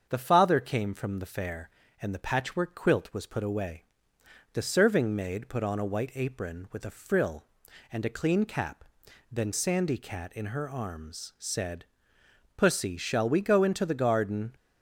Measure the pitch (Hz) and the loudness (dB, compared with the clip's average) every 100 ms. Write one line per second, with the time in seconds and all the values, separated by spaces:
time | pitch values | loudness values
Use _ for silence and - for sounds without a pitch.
0 | _ 127 - 175 190 143 131 120 101 98 | _ -6 6 8 8 4 2 -2 -2 -4
1 | 104 98 95 - 90 85 85 _ _ _ | -4 -4 -6 -6 -6 -6 -12 _ _ _
2 | 104 95 - 131 127 - 175 - 180 117 | -6 -6 -2 -2 -2 -4 -4 0 4 4
3 | - 101 - 113 104 104 92 82 _ _ | 2 -10 -6 -4 -2 -2 -4 -8 _ _
4 | _ _ - - _ - - 180 220 202 | _ _ -20 -20 _ -6 0 4 6 6
5 | 113 104 92 95 123 120 104 104 104 104 | 2 0 -2 -6 -4 -2 0 0 -2 -2
6 | - 135 131 131 92 85 95 110 104 - | -4 -4 -6 -6 -8 -8 -10 -10 -10 -14
7 | - 190 104 78 _ _ _ - - 113 | 0 2 2 -2 _ _ _ -20 -10 -4
8 | 113 - 160 180 214 - 90 - - _ | -4 0 2 2 2 -2 -6 -8 -20 _
9 | - - _ 117 107 - - 180 175 120 | -20 -20 _ -4 -2 -2 0 0 0 -2
10 | - 95 90 110 104 131 147 135 104 80 | -4 -10 -8 -8 -6 -6 -6 -6 -6 -8
11 | 78 - - _ - - 90 87 - _ | -12 -12 -14 _ -6 -4 -4 -8 -14 _
12 | _ _ _ _ _ - 190 - 98 87 | _ _ _ _ _ 2 2 4 -6 -6
13 | - 120 113 160 202 202 190 190 170 135 | -2 0 2 2 4 4 4 0 -2 0
14 | 123 110 101 104 110 - _ _ | 2 2 0 -2 -4 -10 _ _